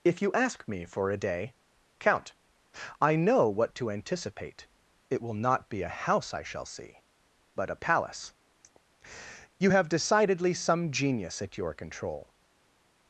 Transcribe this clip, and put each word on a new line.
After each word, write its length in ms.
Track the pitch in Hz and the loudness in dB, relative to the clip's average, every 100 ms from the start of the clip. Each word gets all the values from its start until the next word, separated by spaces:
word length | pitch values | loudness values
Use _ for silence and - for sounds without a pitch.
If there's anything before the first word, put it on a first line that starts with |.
"If 160 | 175 170 | 2 2
you 140 | 202 | 0
ask 340 | 220 254 - - | 2 0 -2 -10
me 180 | 95 | -8
for 260 | 85 - 98 | -6 -2 0
a 60 | 101 | 0
day, 360 | 101 87 110 _ _ _ _ _ | -2 -2 -6 _ _ _ _ _
count, 340 | 214 147 - _ _ _ _ - - - | 2 2 -4 _ _ _ _ -16 -16 2
I 160 | 147 | 4
know 360 | 160 175 247 117 | 4 4 6 4
what 240 | 101 117 | 4 0
to 160 | - 120 | 0 -6
anticipate; 760 | 101 - 175 104 - 76 - - _ _ _ _ | -6 -6 -6 -6 -10 -14 -14 -20 _ _ _ _
it 100 | 131 | -4
will 140 | 117 | -4
not 340 | 104 123 127 - | -2 0 0 -2
be 140 | 98 | -6
a 120 | 85 | -6
house 380 | - - 196 - | -4 0 0 -2
I 80 | 85 | -10
shall 240 | 73 - | -8 -10
see, 380 | - - - - _ _ _ _ _ | -12 -14 -16 -20 _ _ _ _ _
but 140 | - 92 | -6 -4
a 60 | |
palace. 580 | 80 - 165 85 - - _ _ _ _ _ _ _ - - - - - _ | -4 2 2 0 -10 -16 _ _ _ _ _ _ _ -20 -18 -16 -18 -20 _
You 100 | 190 | 4
have 220 | 190 160 | 6 4
decidedly 640 | 170 - 214 208 185 180 | 0 4 4 4 4 2
some 400 | 175 - 170 170 | 0 2 2 2
genius 480 | 123 139 123 85 - | 0 0 0 -4 -8
at 160 | 98 - | -8 -6
your 160 | 85 | -6
control." 600 | 76 82 - 98 76 - _ _ _ _ _ _ _ | -6 -12 -8 -6 -8 -12 _ _ _ _ _ _ _